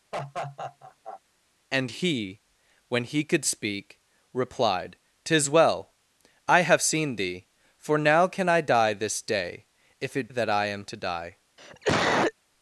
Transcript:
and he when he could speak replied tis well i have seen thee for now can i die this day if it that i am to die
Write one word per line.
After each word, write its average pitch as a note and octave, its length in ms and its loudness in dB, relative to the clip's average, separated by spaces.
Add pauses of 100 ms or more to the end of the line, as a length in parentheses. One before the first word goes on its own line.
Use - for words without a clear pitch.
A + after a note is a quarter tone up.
(1700)
and C3 200 -2
he A2+ 500 -4 (480)
when A#2+ 160 -2
he D3 180 -2
could D3+ 220 -2
speak - 540 -6 (340)
replied G#2 640 -2 (280)
tis D3+ 240 2
well C#3 440 4 (540)
i E3+ 140 6
have D#3+ 200 4
seen D3+ 340 -2
thee F2+ 320 -4 (280)
for D3+ 220 -2
now D3+ 300 6
can F3+ 220 -2
i E3+ 120 4
die A#2 320 2
this G#2 280 -4
day G2 440 -4 (360)
if C3+ 160 -6
it C3 140 -6
that A#2 220 -2
i G#2 180 2
am G2+ 180 -6
to A2+ 120 -14
die F2 400 -8 (1200)